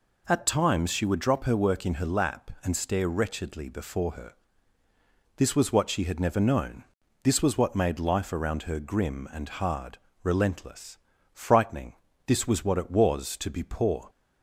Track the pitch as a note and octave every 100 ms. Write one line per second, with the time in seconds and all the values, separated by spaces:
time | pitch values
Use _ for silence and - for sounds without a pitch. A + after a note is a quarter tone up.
0 | _ _ - F3 - D3 E3+ F2+ E2+ -
1 | G2+ F#2+ B2+ C3+ C3 A2+ G2+ F#2 F#2 D#2+
2 | E2 G2 F2 - - - F#2+ F2 - F#2+
3 | F#2 F2 A2 - D#2+ - C2+ D2 - G2
4 | E2+ - A#1+ _ _ _ _ _ _ _
5 | _ _ _ - C3 C#3+ B2+ A2 G2 -
6 | F2+ E2+ F2 G2+ G#2+ C3+ B1+ - - _
7 | _ _ C3+ C3+ D3+ - A#2+ G2 F2+ D#2+
8 | E2 F#2+ F#2+ E2 D#2 D#2 - D#2 D2 G2+
9 | E2+ C2+ C2+ D#2 D2 - F#2 D2 B1 -
10 | _ _ F#2 F2+ G2+ F2 - - - -
11 | _ _ _ - - A#2 A2 D2+ B1 -
12 | _ _ - B2 - G#2 G2 F2+ E2+ F2+
13 | E2 C#2+ C2+ - - C#2+ - - A2+ C#2
14 | - _ _ _